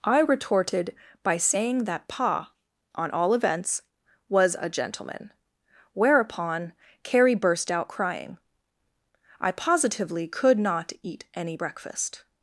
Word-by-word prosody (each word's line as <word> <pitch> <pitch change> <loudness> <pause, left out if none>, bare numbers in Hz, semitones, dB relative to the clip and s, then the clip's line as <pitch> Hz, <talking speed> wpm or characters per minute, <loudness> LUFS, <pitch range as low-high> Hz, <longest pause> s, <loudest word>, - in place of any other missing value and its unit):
I 275 - +4
retorted 200 - +1 0.3
by 170 - +2
saying 230 +9 +2
that 170 -7 -5
"Pa, - - -2 0.4
on 165 +1 -3
all 175 +5 +2
events, 200 -6 0 0.5
was 190 -3 +4
a 170 - -4
gentleman," 165 - -7 0.6
whereupon 170 - +2 0.3
Carrie 250 -1 +5
burst 175 -5 +1
out 170 -1 -1
crying. - - -5 1.0
I - - +1
positively 210 - 0
could 260 - +4
not 170 -5 -1
eat 180 - -11
any 165 -2 -7
breakfast. - - -6
185 Hz, 115 wpm, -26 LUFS, 170-240 Hz, 1.0 s, Carrie